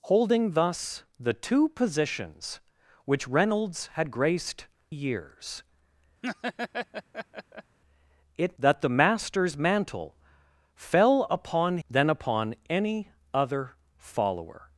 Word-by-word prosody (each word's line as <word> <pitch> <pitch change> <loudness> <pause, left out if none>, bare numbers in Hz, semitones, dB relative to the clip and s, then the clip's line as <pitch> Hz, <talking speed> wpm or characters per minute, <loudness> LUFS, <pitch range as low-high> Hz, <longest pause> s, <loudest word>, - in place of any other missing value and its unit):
Holding 230 +2 +4
thus 165 +1 0 0.2
the 120 -2 0
two 285 - +2
positions 155 - -3 0.5
which 140 -1 0
Reynolds 190 +5 +1
had 160 -1 -2
graced 150 +8 -1 0.2
years, 140 -7 -7 2.7
it 180 0 -2
that 140 0 +4
the 150 - +2
master's 180 - +3
mantle 180 - -1 0.6
fell 245 +10 +5
upon 175 +1 0
than 140 +4 +4
upon 115 -6 -1
any 210 +4 -1 0.2
other 135 -1 -1 0.2
follower. 85 +2 -4
160 Hz, 90 wpm, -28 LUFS, 135-200 Hz, 2.7 s, fell